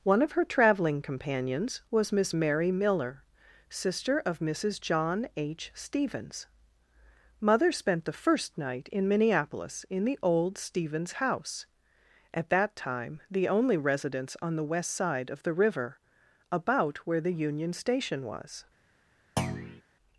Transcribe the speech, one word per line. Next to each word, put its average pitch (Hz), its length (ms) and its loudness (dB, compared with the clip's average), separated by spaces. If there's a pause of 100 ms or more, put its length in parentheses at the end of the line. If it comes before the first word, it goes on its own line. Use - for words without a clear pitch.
One 202 200 6
of 311 80 0
her 349 140 2
traveling 190 580 4
companions 131 880 -4
was 220 200 0
Miss 196 220 2
Mary 160 400 2
Miller, 180 520 0 (460)
sister 262 520 -2
of 165 200 -4
Missus 165 380 -2
John 170 500 -2 (120)
H. 151 340 -8
Stevens. - 760 -6 (920)
Mother 226 320 6
spent 175 340 0
the 151 80 -4
first - 460 0
night 131 320 -6
in 196 160 0
Minneapolis 190 840 2
in 185 140 -2
the 254 180 -2
old 175 360 2
Stevens 165 560 -4
house, - 540 -4 (680)
at 160 160 -4
that 196 260 2
time 127 460 -6 (100)
the 190 160 0
only 220 300 4
residence 139 680 -2
on 165 140 -2
the 156 80 -2
west 165 260 -2
side 139 400 -2
of 139 120 -10
the 170 100 0
river, 156 460 2 (520)
about 175 460 2 (100)
where 165 140 2
the 180 120 0
Union 156 400 -2
Station 175 520 -2
was. - 400 -12 (1500)